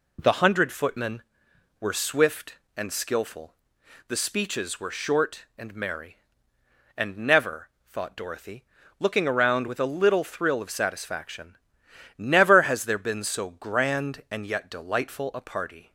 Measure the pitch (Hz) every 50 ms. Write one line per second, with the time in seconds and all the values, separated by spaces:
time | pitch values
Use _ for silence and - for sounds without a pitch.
0 | _ _ _ - - 127 110 - 180 190 196 180 160 131 - - 143 135 - 120
1 | 120 113 110 - _ _ _ _ _ _ _ _ _ _ _ _ 110 104 - -
2 | - - - 139 156 151 - - - - - _ _ _ _ 104 107 98 - -
3 | - - 120 117 107 - - 78 80 87 _ _ _ _ _ _ _ _ - -
4 | _ _ 120 - - - - 208 208 185 - 120 95 85 - - 98 90 - -
5 | - - 147 151 156 - - - - _ _ - 117 110 101 107 104 95 82 78
6 | 80 90 - _ _ _ _ _ _ _ _ _ _ _ _ _ _ _ _ -
7 | 110 101 95 104 110 131 156 156 - 101 80 80 - _ _ _ _ _ - 107
8 | 92 - _ - 95 87 85 - - 87 101 127 _ _ _ _ - - _ _
9 | 175 196 - 214 170 143 127 123 123 123 123 127 127 120 123 - 131 135 143 175
10 | 190 202 196 180 156 - - - 170 160 143 117 104 92 - - 110 95 90 -
11 | - - 92 82 - - - - 82 85 98 _ _ _ _ _ _ _ - -
12 | - - _ - 101 123 156 180 196 180 196 185 165 143 131 113 - 117 110 104
13 | 95 117 107 107 101 - - - 101 90 87 87 - 107 104 120 131 139 139 139
14 | 143 139 135 - - _ 110 110 104 101 107 101 - - - 87 82 90 101 120
15 | 131 - - - 139 135 - 127 _ - - 101 90 82 85 82 - _